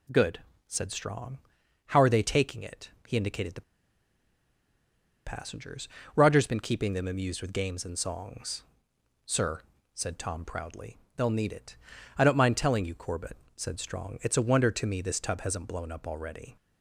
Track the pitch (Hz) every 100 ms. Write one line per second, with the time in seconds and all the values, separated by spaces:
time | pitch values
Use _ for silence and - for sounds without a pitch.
0 | - 127 90 - - _ _ - 95 -
1 | 101 104 - 135 _ _ _ _ - 147
2 | 131 113 104 143 135 - 98 - - _
3 | - 117 101 - 87 - _ _ _ _
4 | _ _ _ _ _ _ _ _ _ _
5 | _ _ - - - 110 - - - -
6 | - - 151 147 - 113 - 117 107 92
7 | 92 95 92 87 92 98 95 90 90 87
8 | 92 87 101 113 - - _ _ _ _
9 | _ _ - - 87 80 - _ _ -
10 | 92 85 92 82 85 85 82 - - -
11 | _ - 120 110 107 - - - - -
12 | - - 139 139 123 113 147 113 85 82
13 | - 82 - - - - - 90 - 92
14 | 92 - 117 - 113 131 123 - 110 92
15 | 92 - - 92 98 95 - 87 85 80
16 | 82 78 80 - - - _ _